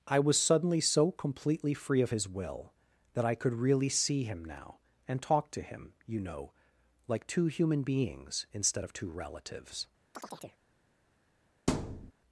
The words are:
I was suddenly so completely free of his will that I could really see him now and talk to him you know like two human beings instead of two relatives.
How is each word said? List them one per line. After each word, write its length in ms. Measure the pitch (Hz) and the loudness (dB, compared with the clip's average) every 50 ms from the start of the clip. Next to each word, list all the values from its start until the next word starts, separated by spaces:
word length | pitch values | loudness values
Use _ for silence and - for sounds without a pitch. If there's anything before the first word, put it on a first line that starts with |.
| _ | _
I 120 | - 139 143 | 2 2 4
was 200 | 143 147 143 - | 6 6 4 4
suddenly 420 | - - 165 160 165 175 170 160 | 6 6 4 4 4 2 2 2
so 300 | - - - 151 151 180 | 2 4 4 6 4 4
completely 600 | 180 - - 147 131 - - 147 156 - - 147 147 | 2 -2 -4 -4 -4 0 0 0 0 2 0 -2 -2
free 280 | - - - 139 131 | -2 0 2 4 4
of 100 | 123 117 | 4 4
his 180 | 120 110 98 | 2 -2 -2
will 460 | 95 92 95 90 78 67 62 - - _ _ _ _ _ _ _ _ _ | -4 -6 -6 -6 -6 -8 -10 -10 -14 _ _ _ _ _ _ _ _ _
that 120 | 120 117 | -2 0
I 100 | 117 120 | 0 0
could 180 | - - 135 117 | 0 0 0 0
really 360 | 113 123 131 139 135 135 139 | 2 4 4 4 4 2 0
see 340 | - - - - 147 139 123 | 0 0 0 2 0 0 -2
him 220 | 110 101 85 82 | -2 -6 -8 -8
now 340 | 80 73 71 67 - - _ _ _ _ _ _ | -10 -12 -12 -14 -18 -20 _ _ _ _ _ _
and 140 | - 127 131 | -6 -6 -6
talk 300 | - - 156 151 - _ | 2 2 2 2 2 _
to 100 | - - | -10 -10
him 320 | 85 - - 110 - - _ _ _ | -10 -10 -12 -14 -14 -18 _ _ _
you 120 | - 113 110 | -6 -6 -4
know 340 | 95 90 78 71 71 - _ _ _ _ _ _ _ _ _ _ _ - | -4 -6 -6 -8 -10 -12 _ _ _ _ _ _ _ _ _ _ _ -4
like 180 | 117 110 - | -4 -4 -4
two 200 | - - 180 170 | -2 0 0 0
human 340 | 160 139 - 170 160 151 147 | 0 2 2 2 2 2 0
beings 640 | 131 139 135 135 131 92 67 65 67 71 - - - _ - | 0 0 2 2 0 0 -2 -10 -12 -8 -8 -10 -10 _ -4
instead 320 | 107 101 - - - | 0 0 2 2 0
of 100 | 87 82 | -6 -6
two 180 | - - 101 90 | -8 -8 -10 -8
relatives. 760 | 78 87 80 71 78 78 _ - - 65 62 - - - - _ _ _ _ _ _ - - 214 - - - - _ _ _ _ _ _ _ _ _ _ _ _ _ _ _ _ _ _ _ _ _ _ _ - - - - - - - - - _ _ _ _ | -6 -8 -8 -8 -8 -10 _ -10 -12 -12 -12 -10 -10 -10 -10 _ _ _ _ _ _ -14 -12 -12 -12 -12 -12 -14 _ _ _ _ _ _ _ _ _ _ _ _ _ _ _ _ _ _ _ _ _ _ _ 0 0 0 -4 -8 -10 -12 -14 -16 _ _ _ _